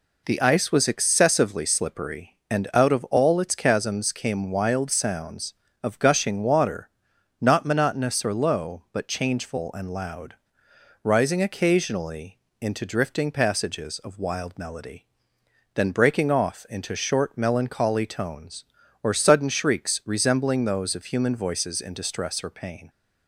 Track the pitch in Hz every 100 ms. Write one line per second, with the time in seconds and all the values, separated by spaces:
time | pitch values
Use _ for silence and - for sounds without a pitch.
0 | _ _ - 113 127 165 - 151 - -
1 | - - 165 - 110 90 78 - 78 -
2 | 76 78 87 _ _ 104 98 120 135 135
3 | - 127 139 175 180 - 139 107 110 104
4 | 104 - 117 101 95 95 107 127 135 -
5 | 110 87 80 - - _ _ _ 113 -
6 | 135 143 113 101 110 151 120 80 - _
7 | _ _ _ _ 120 160 156 151 151 135
8 | 127 - 113 104 156 117 82 87 _ 104
9 | - - 131 123 - 85 85 98 92 92
10 | 90 82 82 - _ _ _ _ _ _
11 | 110 110 139 180 190 - 175 175 - 101
12 | 82 80 85 _ _ _ 107 101 104 110
13 | 131 - 147 143 113 98 92 - 78 -
14 | 101 98 92 90 87 - 85 82 65 85
15 | _ _ _ _ _ _ _ - 95 92
16 | 123 - 147 143 92 - - 104 - 95
17 | - 135 139 - 117 120 123 - 113 110
18 | 110 - 92 76 82 - _ _ _ _
19 | 110 101 - 151 139 - 139 113 - -
20 | - 107 127 131 135 131 113 98 92 -
21 | - 127 123 120 92 85 87 85 - 90
22 | 92 - 85 - 85 - 95 80 85 _
23 | _ _